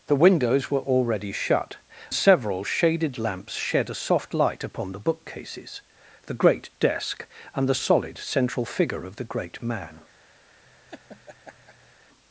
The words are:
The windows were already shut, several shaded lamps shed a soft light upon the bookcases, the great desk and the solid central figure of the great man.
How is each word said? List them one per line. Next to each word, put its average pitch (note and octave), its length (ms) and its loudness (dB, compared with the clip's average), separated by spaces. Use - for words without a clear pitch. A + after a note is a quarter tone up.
The D3 80 6
windows C3+ 540 4
were C#3 100 0
already A#2 520 0
shut, - 460 -2
several A2 500 4
shaded D#3+ 560 0
lamps G2 340 -4
shed - 360 -2
a A#2 60 -6
soft - 380 0
light D3+ 300 0
upon G#2 280 -6
the G2 80 -8
bookcases, - 800 -6
the - 100 -8
great C3+ 460 4
desk - 480 -2
and C3+ 160 0
the C3 60 2
solid F#2 440 0
central B2+ 480 0
figure A2+ 400 -2
of F#2+ 120 -12
the B2 60 -8
great G2+ 380 -6
man. F#2 380 -6